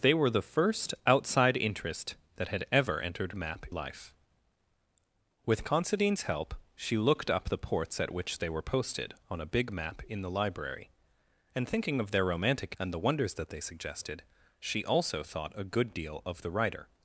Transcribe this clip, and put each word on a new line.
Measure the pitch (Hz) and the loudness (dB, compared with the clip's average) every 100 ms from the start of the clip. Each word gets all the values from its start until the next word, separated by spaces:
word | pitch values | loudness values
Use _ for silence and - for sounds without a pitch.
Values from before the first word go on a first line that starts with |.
They | 127 | 6
were | 160 135 | 6 6
the | 110 | 4
first | - - 185 220 - - | 2 2 4 2 -4 0
outside | - 135 - - 127 | 6 6 6 6 6
interest | 127 107 98 82 - - - _ - | 6 0 0 -4 -6 -8 -12 _ -6
that | 92 | -2
had | 98 - | -2 4
ever | 131 127 78 | 4 4 0
entered | 85 87 95 | -2 -2 -4
map | 101 80 80 - | -2 -4 -6 -6
life. | 85 69 - - _ _ _ _ _ _ _ _ _ _ _ _ _ - | -6 -6 -10 -18 _ _ _ _ _ _ _ _ _ _ _ _ _ 0
With | 110 | 0
Considine's | - 156 175 196 202 202 | 2 0 2 2 2 2
help | - 76 80 - - - | -2 -2 -4 -8 -12 -12
she | - 110 | -2 2
looked | 117 151 - | 4 2 2
up | 92 - | -2 0
the | 95 | -4
ports | - 87 80 - | -2 -2 -2 -4
at | 82 | -2
which | 87 - - | -2 -6 -4
they | 85 | -2
were | 80 | -4
posted | - 131 - - 57 - _ | -2 -2 -2 -6 -8 -12 _
on | 85 | -8
a | 78 | 0
big | 117 123 | 0 0
map | 95 80 - - | -4 -6 -10 -8
in | 104 | -6
the | 92 | -4
library | 95 104 87 71 65 - _ _ _ _ _ _ | 0 0 -2 -8 -8 -14 _ _ _ _ _ _
and | 131 123 | -6 -2
thinking | 226 208 139 | -2 0 -2
of | 98 | 2
their | 101 | 2
romantic | 92 85 107 135 - - | 2 2 2 0 -4 -6
and | 92 | -4
the | 82 | 0
wonders | 107 151 107 | 0 0 -2
that | - 80 | -4 -8
they | 78 | -8
suggested, | - 82 78 71 - 76 - _ _ _ | -10 -8 -10 -8 -10 -10 -14 _ _ _
she | - 110 | -6 -4
also | - 143 165 80 | 2 0 0 -6
thought | 73 - 76 | -6 -6 -6
a | - | -8
good | 95 117 120 | -2 0 0
deal | 92 78 76 90 | -4 -6 -6 -8
of | 87 | -6
the | 87 | -4
writer. | 92 113 - - _ | 0 -2 -4 -16 _